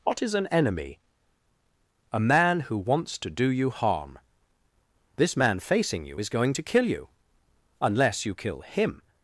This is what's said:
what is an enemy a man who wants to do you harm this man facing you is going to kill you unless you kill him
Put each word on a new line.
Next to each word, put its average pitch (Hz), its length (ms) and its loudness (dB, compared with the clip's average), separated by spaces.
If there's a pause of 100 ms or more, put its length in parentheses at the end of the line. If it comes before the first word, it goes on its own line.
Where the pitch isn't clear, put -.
what - 180 -2
is 226 120 -2
an 196 140 -2
enemy 92 520 0 (1120)
a 110 60 0
man 160 420 4
who 120 160 -4
wants 123 420 -2
to - 100 -8
do 123 220 0
you 131 180 0
harm 78 500 -2 (1000)
this 170 180 2
man 117 240 2
facing 135 460 -2
you 71 160 -10
is 104 100 -6
going 123 260 0
to 156 100 -4
kill 247 220 2
you 98 240 -4 (720)
unless 113 440 2
you 101 100 -4
kill 85 280 -6
him - 400 -2 (200)